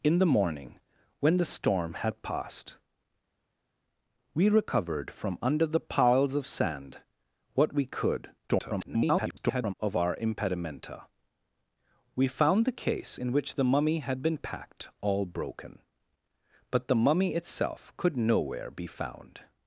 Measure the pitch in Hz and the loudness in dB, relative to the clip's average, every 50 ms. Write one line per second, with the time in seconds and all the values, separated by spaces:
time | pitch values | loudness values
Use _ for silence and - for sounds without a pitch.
0 | - 151 165 175 190 170 135 110 95 87 78 71 67 62 - - _ _ _ _ | 4 4 4 6 4 6 6 4 4 2 0 -4 -10 -14 -16 -20 _ _ _ _
1 | _ _ _ _ - 151 175 180 175 - - - - 127 98 92 85 82 87 - | _ _ _ _ 2 4 4 4 2 0 -2 0 2 2 2 2 0 -2 -4 -2
2 | - 110 - _ - - 90 73 - - - - - - - _ _ _ _ _ | -2 -2 -4 _ -8 -4 -4 -4 -4 -6 -10 -12 -12 -14 -18 _ _ _ _ _
3 | _ _ _ _ _ _ _ _ _ _ _ _ _ _ _ _ _ _ _ _ | _ _ _ _ _ _ _ _ _ _ _ _ _ _ _ _ _ _ _ _
4 | _ _ _ _ _ _ _ 143 190 208 202 214 208 - - 117 87 82 78 73 | _ _ _ _ _ _ _ 2 2 4 4 2 2 2 -2 0 0 0 -4 -4
5 | 69 - - - - 101 87 - - 127 147 151 165 151 156 160 - _ - - | -4 -8 -10 -6 -4 -4 -4 -2 -2 0 0 0 0 0 0 -4 -4 _ 0 4
6 | 127 123 123 131 143 135 135 147 135 - - - 117 85 76 69 69 67 - - | 4 6 6 4 2 2 -2 -4 -4 -4 -2 -2 -2 -2 -2 -6 -10 -14 -16 -18
7 | _ _ _ _ _ _ _ _ _ _ _ 127 151 - - 147 135 - - - | _ _ _ _ _ _ _ _ _ _ _ 0 0 2 2 -2 -2 -2 -4 -2
8 | - 95 76 64 - - - _ _ _ - 95 - - 107 95 - 131 143 113 | 0 0 0 -2 -6 -12 -20 _ _ _ 0 0 0 -2 -4 -4 -4 -2 0 0
9 | 147 160 160 190 104 - - - - 123 113 127 113 104 95 _ 110 104 95 92 | 2 2 2 0 0 -4 -6 -4 -4 -2 -2 0 -2 -2 -4 _ -4 -2 0 0
10 | 87 90 - - 110 113 107 - 107 95 90 87 85 80 73 67 - - 62 55 | 0 0 0 -2 -2 -4 -2 -2 -2 -2 -2 -2 -4 -6 -8 -10 -12 -12 -14 -14
11 | - _ _ _ _ _ _ _ _ _ _ _ _ _ _ _ _ _ _ _ | -16 _ _ _ _ _ _ _ _ _ _ _ _ _ _ _ _ _ _ _
12 | _ _ _ 127 135 131 - - 151 147 185 214 226 262 240 - - - 85 65 | _ _ _ 0 0 0 4 4 4 4 6 4 2 0 -2 -2 -2 -2 -2 -2
13 | - - - - 123 123 120 143 135 - - - 131 123 131 143 151 156 160 160 | -4 -8 -6 -4 -4 0 0 0 -2 -2 -2 0 2 2 4 2 2 2 0 -2
14 | 127 139 131 131 131 165 160 - - - - - - _ - _ - - _ _ | -2 -4 -6 -2 -2 -2 -2 -2 -6 -8 -8 -8 -10 _ -16 _ -18 -18 _ _
15 | - 104 98 101 101 90 87 85 76 69 - - - - - - _ _ _ _ | -2 0 0 0 -2 -2 -4 -6 -6 -6 -6 -10 -14 -16 -16 -18 _ _ _ _
16 | _ _ _ _ _ _ _ _ _ _ _ _ _ _ - 127 131 - 127 113 | _ _ _ _ _ _ _ _ _ _ _ _ _ _ -2 -2 0 2 2 4
17 | 113 139 156 180 190 185 - 170 - - - - - 64 52 - - - _ - | 4 4 4 4 2 0 -2 -2 -2 -2 -2 0 -2 -2 -2 -10 -16 -20 _ 0
18 | - 175 151 127 113 110 117 92 78 67 64 58 55 53 - - 87 87 - - | 0 0 2 2 2 4 4 2 2 0 -4 -6 -8 -8 -8 -8 -8 -8 -6 -8
19 | - 64 - - - - - - - _ _ _ _ | -8 -8 -8 -12 -18 -18 -20 -20 -20 _ _ _ _